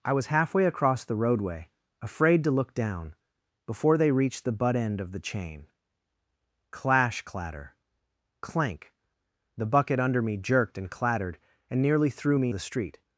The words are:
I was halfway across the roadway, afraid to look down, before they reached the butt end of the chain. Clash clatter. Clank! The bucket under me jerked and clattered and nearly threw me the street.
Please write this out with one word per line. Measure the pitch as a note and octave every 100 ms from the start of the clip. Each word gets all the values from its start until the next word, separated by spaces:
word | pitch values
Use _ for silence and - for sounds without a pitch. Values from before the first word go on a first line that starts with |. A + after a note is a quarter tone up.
I | -
was | C#3 A#2+
halfway | D#3 E3 F#3+
across | F#3 - C3+ B2+
the | -
roadway, | A2 A#2 A#2+ F#2+ E2 D#2+ _ _ _
afraid | - - D#3 E3+
to | D3+
look | C3 B2
down, | - A2 F2+ D#2+ - _ _ _ _ -
before | - D#3 D#3
they | D#3
reached | C3 C3+ -
the | B2+
butt | G#2+ B2
end | B2 A2+ G2+
of | F2+
the | F#2
chain. | - G#2+ F2 D2+ D2 _ _ _ _ _ _ _ _ _ _
Clash | - C3 C3 B2 -
clatter. | - G2 E2+ D2+ C#2+ _ _ _ _ _ _ _
Clank! | - E3 C#3 D#2 - _ _ _ _ _ _ -
The | A2
bucket | C#3+ C#3 B2+
under | B2+ B2
me | A2+ G#2
jerked | F#2 C3 A2+ -
and | F#2
clattered | - A#2+ A#2 F#2 E2 _ _ _
and | B2+
nearly | C#3 D3+ D3+
threw | - C#3+ C#3+
me | B2+
the | G2+
street. | - B2+ F2+ - _